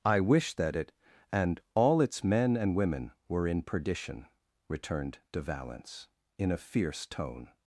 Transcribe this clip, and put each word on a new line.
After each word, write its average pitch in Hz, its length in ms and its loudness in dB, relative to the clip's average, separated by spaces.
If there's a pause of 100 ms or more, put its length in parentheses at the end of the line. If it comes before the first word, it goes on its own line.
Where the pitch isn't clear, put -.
"I 104 140 6
wish 123 360 4
that 80 200 0
it, 78 160 -4 (400)
and 90 300 2 (140)
all 143 260 6
its - 220 0
men 117 340 4
and 101 180 0
women, 78 360 0 (160)
were 87 200 0
in 85 140 0
perdition!" - 640 -6 (420)
returned 73 520 -6 (120)
De 85 100 -4
valence, 65 680 -10 (320)
in 95 120 2
a 87 60 2
fierce - 480 -4
tone. 62 460 -8 (200)